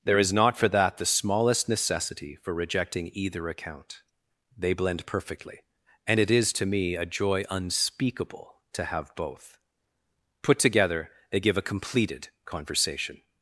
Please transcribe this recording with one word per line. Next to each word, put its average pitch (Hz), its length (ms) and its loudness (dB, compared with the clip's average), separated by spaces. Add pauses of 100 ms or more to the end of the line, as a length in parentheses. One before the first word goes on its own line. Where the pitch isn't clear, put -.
There 101 160 4
is 95 140 2
not 110 240 6
for 113 120 4
that 95 280 4
the 87 80 -6
smallest 113 640 2
necessity 85 680 -4
for 90 200 -6
rejecting 85 580 -2
either 92 340 -4
account; - 540 -12 (560)
they 92 160 0
blend 90 340 -2
perfectly, - 580 -8 (440)
and 110 140 4
it 104 100 4
is 117 220 4
to - 120 -2
me 95 300 0
a 85 100 -4
joy 98 460 -2
unspeakable - 1120 -4 (120)
to 90 100 -4
have 80 320 -6
both. 69 420 -10 (840)
Put - 160 4
together 92 500 2 (220)
they 98 80 2
give 98 180 4
a 95 60 -2
completed 98 640 -2 (180)
conversation. - 800 -6 (180)